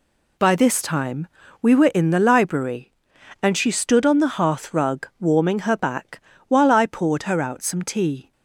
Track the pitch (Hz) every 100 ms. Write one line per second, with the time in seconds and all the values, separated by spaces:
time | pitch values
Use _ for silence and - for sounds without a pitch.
0 | _ _ _ _ 185 180 247 - - 151
1 | 131 131 165 _ - _ 233 254 302 185
2 | 165 175 214 247 196 147 127 123 - _
3 | _ _ - - 196 202 247 - - 240
4 | 285 294 311 - 160 151 - 165 135 135
5 | - _ 170 156 170 202 208 220 143 127
6 | _ - _ _ _ 262 285 226 226 -
7 | 170 151 - 175 131 127 - 180 180 220
8 | 170 135 _ _